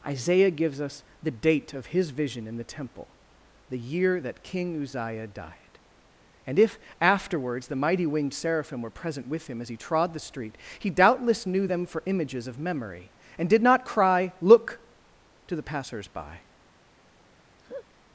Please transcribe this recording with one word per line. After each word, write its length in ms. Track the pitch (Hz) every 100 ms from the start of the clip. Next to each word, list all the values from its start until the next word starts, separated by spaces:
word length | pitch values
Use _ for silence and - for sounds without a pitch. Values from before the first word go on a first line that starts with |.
Isaiah 460 | 143 139 139 185 196
gives 300 | 151 160 139
us 220 | 143 - - -
the 100 | 156
date 420 | 113 160 156 -
of 140 | 135 -
his 220 | 175 170
vision 380 | 131 143 123 110
in 100 | 117
the 60 |
Temple 520 | 117 - 127 - - _ _ _ _ _ _
"the 100 | 127
year 400 | 120 170 185 185
that 260 | 127 -
King 380 | - 185 180 160
Uzziah 460 | 139 131 113 110 110
died" 520 | 98 78 - - - _ _ _ _ _ _ -
and 100 | 143
if 220 | 220 - - -
afterwards 680 | 175 196 - 160 123 123 -
the 80 |
mighty 320 | 135 147 180 165
winged 260 | 151 143
seraphim 480 | - 165 160 143 127
were 100 | 113
present 360 | - 170 143 123
with 220 | 156 -
him 120 | 117
as 80 | 117
he 80 | 117
trod 360 | - 160 175
the 60 | 160
street, 380 | - - 113 - - -
he 100 | 202
doubtless 560 | 160 190 262 240 220
knew 220 | 185 185
them 200 | 196 175
for 180 | 180 160
images 420 | - 190 143 127 123
of 120 | 123
memory, 540 | 170 160 110 85 95 _ - -
and 100 | 165
did 140 | 220
not 240 | 240 262 254
cry 480 | - 190 180 185 -
"Look!" 420 | 180 226 - - - _ _ _ _ _ -
to 80 |
the 80 | 160
passers 460 | 147 147 127 113 98
by. 340 | 90 73 82 _ _ _ _ _ _ _ _ _ _ _ _ _ 508 - _ _